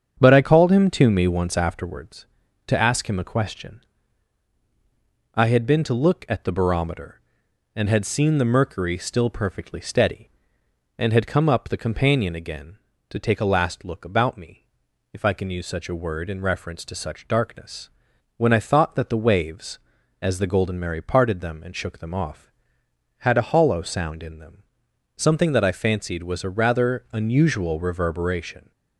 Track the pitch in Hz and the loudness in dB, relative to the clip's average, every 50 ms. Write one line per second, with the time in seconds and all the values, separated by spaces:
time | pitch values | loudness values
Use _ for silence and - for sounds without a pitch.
0 | _ _ _ - 131 127 135 139 135 - 156 160 175 175 190 196 196 185 - - | _ _ _ 6 8 8 8 8 8 6 6 6 8 6 6 4 4 2 4 4
1 | 139 117 101 92 90 90 87 87 87 87 - 87 87 85 - - 92 87 87 - | 4 6 6 4 2 2 2 0 -2 -2 0 0 0 0 -2 -4 -10 -10 -10 -12
2 | - - - - - _ _ _ _ _ _ _ _ - 127 - 110 117 123 - | -14 -16 -20 -20 -20 _ _ _ _ _ _ _ _ -2 0 2 2 2 0 -2
3 | - - 104 92 90 - - 117 104 98 - - - - - - _ _ _ _ | -4 -4 -6 -6 -6 -4 -4 -4 -4 -4 -8 -16 -18 -20 -20 -20 _ _ _ _
4 | _ _ _ _ _ _ _ _ _ _ _ _ _ _ _ _ _ _ _ _ | _ _ _ _ _ _ _ _ _ _ _ _ _ _ _ _ _ _ _ _
5 | _ _ _ _ _ _ _ 110 117 117 120 120 117 117 147 156 156 - 123 120 | _ _ _ _ _ _ _ 2 2 4 4 2 4 2 2 2 2 0 0 2
6 | 131 - - _ - - 110 - _ - 92 95 92 90 90 85 85 82 82 - | 2 2 2 _ -4 -6 -6 -4 _ -4 0 2 2 2 2 0 -2 -4 -6 -10
7 | - 80 - _ _ _ _ _ _ _ _ _ _ _ _ 110 107 98 110 107 | -14 -18 -18 _ _ _ _ _ _ _ _ _ _ _ _ -4 0 2 2 0
8 | 98 - - - 147 156 156 147 123 117 120 131 135 - - - 90 87 87 87 | 0 -2 -2 0 2 2 2 2 2 4 4 4 2 2 -2 -4 -2 -2 -4 -4
9 | - - - 123 120 117 - - 110 95 - - - - - 85 - - - - | -6 -4 -2 0 0 0 -2 -4 -4 -4 -4 -8 -14 -12 -14 -12 -12 -2 2 2
10 | 110 92 - - - _ _ _ _ _ _ _ _ _ _ _ _ _ _ - | 2 2 0 -8 -16 _ _ _ _ _ _ _ _ _ _ _ _ _ _ -4
11 | 117 113 107 117 110 - - 143 160 156 131 110 _ - - - - 120 107 - | -2 2 2 2 0 2 0 2 2 2 0 0 _ -6 -8 -6 -4 -6 -2 0
12 | 135 139 143 135 104 90 82 82 85 87 78 71 73 80 104 _ _ _ _ _ | 2 2 2 0 -2 -4 -6 -8 -8 -10 -10 -10 -12 -18 -20 _ _ _ _ _
13 | _ _ - 107 - - 104 - 107 98 98 90 87 87 - _ - 90 82 - | _ _ -12 -8 -2 -2 -2 0 0 0 2 2 0 -2 -4 _ -12 -12 -12 -12
14 | - 85 95 113 120 127 - - 85 - 87 _ _ _ _ _ _ _ _ _ | -14 -4 0 0 0 0 -4 -8 -20 -20 -20 _ _ _ _ _ _ _ _ _
15 | _ _ - 113 - 104 95 - 101 95 90 90 87 - - 85 - - 87 82 | _ _ -14 -2 -2 -2 -2 -2 -6 -6 -6 -8 -8 -8 -10 -10 -8 -8 -8 -6
16 | 87 82 78 80 85 98 98 95 95 95 90 - - 85 85 - - - - - | -6 -6 -6 -6 -6 -8 -8 -4 -2 -2 -4 -4 -6 -14 -14 -14 -14 -14 -14 -10
17 | - 80 76 - - _ 113 113 117 - - - - - - - - _ _ _ | -10 -10 -12 -12 -6 _ 0 0 0 -2 -8 -20 -20 -18 -18 -18 -18 _ _ _
18 | _ _ _ _ _ _ _ _ 117 117 117 110 - - - 147 160 - _ - | _ _ _ _ _ _ _ _ 2 4 4 2 2 2 2 2 2 2 _ -6
19 | 120 _ 120 113 107 117 104 90 78 80 80 - - - - _ _ _ _ _ | -4 _ -4 0 2 2 2 2 0 -4 -10 -14 -14 -16 -16 _ _ _ _ _
20 | _ _ _ _ 92 95 92 90 101 90 95 95 92 87 90 87 87 85 82 80 | _ _ _ _ -4 -4 -2 -2 -2 0 2 0 0 0 -4 -6 -6 -6 -6 -8
21 | - - - 131 127 110 101 87 85 82 80 78 82 87 92 - - 92 - - | -6 0 2 2 2 2 -2 -6 -6 -10 -10 -10 -14 -12 -12 -8 -10 -10 -10 -10
22 | - 82 87 98 90 76 76 - _ _ _ _ _ _ _ _ _ _ _ _ | -12 -8 -6 -6 -6 -6 -8 -16 _ _ _ _ _ _ _ _ _ _ _ _
23 | _ _ _ _ - 127 120 127 - - - 165 165 139 90 85 87 - - 98 | _ _ _ _ -2 2 2 2 0 2 2 2 2 2 0 -2 -6 -6 -6 -6
24 | 85 78 78 80 80 80 80 78 78 80 82 - _ _ _ _ _ _ _ _ | -6 -6 -8 -12 -14 -14 -16 -16 -20 -20 -20 -20 _ _ _ _ _ _ _ _
25 | _ _ _ - - 156 156 147 175 165 139 117 98 95 90 - - 110 110 101 | _ _ _ -2 0 0 2 2 0 2 2 2 2 0 -2 -2 -2 -2 -2 -2
26 | - - 92 85 87 87 90 87 - 95 92 110 113 120 120 123 123 123 127 120 | -4 -8 -8 -8 -6 -8 -8 -6 -6 -6 -2 0 0 0 2 0 0 -2 -2 -6
27 | _ _ - 110 107 110 120 139 160 160 117 107 90 82 80 78 87 90 87 87 | _ _ -6 -4 -2 0 2 4 4 2 2 -2 -2 -4 -4 -2 -4 -6 -4 -2
28 | 87 85 78 90 85 90 90 87 82 - - - _ _ _ _ _ _ _ | -4 -4 -2 -2 -4 -4 -4 -4 -8 -12 -18 -20 _ _ _ _ _ _ _